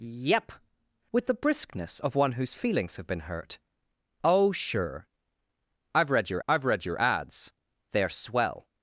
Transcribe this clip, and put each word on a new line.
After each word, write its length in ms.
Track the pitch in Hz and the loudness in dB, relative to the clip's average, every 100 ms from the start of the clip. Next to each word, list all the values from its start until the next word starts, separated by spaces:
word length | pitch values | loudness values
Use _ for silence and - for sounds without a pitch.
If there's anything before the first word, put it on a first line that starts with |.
"Yep." 480 | 117 120 131 220 - - _ _ _ _ _ | -10 -4 0 0 0 -20 _ _ _ _ _
With 160 | 240 240 | 0 0
the 120 | 233 | 0
briskness 600 | 294 302 - 95 - - | 0 0 -4 -6 -6 -4
of 180 | - | 0
one 180 | 139 139 | 2 2
whose 220 | 120 131 | 2 -4
feelings 420 | - 247 160 87 - | -2 0 0 -2 -6
have 100 | 87 | -4
been 240 | 87 80 | -4 -4
hurt. 280 | 85 - - _ _ _ _ _ _ | -8 -8 -12 _ _ _ _ _ _
"Oh, 300 | 160 190 202 | 2 4 4
sure. 540 | 185 - 110 85 67 - _ _ _ _ _ _ _ _ | 2 -2 -2 -2 -6 -14 _ _ _ _ _ _ _ _
I've 180 | 160 151 | 0 2
read 200 | 127 101 | 2 0
your 140 | 90 - | -4 0
I've 180 | 151 | 0
read 200 | 131 104 87 | 2 0 -2
your 140 | 85 | 0
ads. 500 | 123 92 67 - - _ _ _ _ | 0 0 -4 -8 -10 _ _ _ _
They're 200 | 104 92 | 0 2
swell." 580 | - - 117 107 - _ _ | 2 2 2 0 -4 _ _